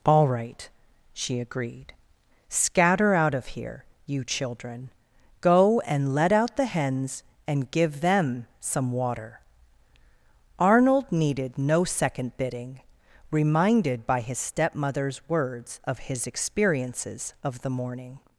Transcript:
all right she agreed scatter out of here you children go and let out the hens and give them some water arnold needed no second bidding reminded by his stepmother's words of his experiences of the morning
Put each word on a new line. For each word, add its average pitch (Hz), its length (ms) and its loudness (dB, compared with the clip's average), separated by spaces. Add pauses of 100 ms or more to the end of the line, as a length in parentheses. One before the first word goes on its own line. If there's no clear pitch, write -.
all 156 240 6
right 120 400 -6 (460)
she - 260 -6
agreed 127 540 -8 (560)
scatter 190 640 4
out 156 220 2
of - 180 -6
here 117 320 -12 (220)
you 139 160 -4
children 123 640 -8 (520)
go 190 400 6
and 139 340 0
let 160 160 2
out 220 260 2
the 277 80 0
hens 135 560 -4 (260)
and 143 220 -2
give 156 320 0
them 151 460 0 (160)
some 127 300 -2
water 117 500 -6 (1160)
arnold 254 540 4
needed 143 460 0
no 156 260 2
second - 540 -4
bidding 127 420 -8 (500)
reminded 156 760 2
by 127 160 0
his 117 160 -6
stepmother's 139 920 -4
words 127 560 -4
of 131 160 -4
his 127 260 -6
experiences 127 1080 -4 (100)
of 127 160 -6
the 139 100 -6
morning 127 500 -8 (180)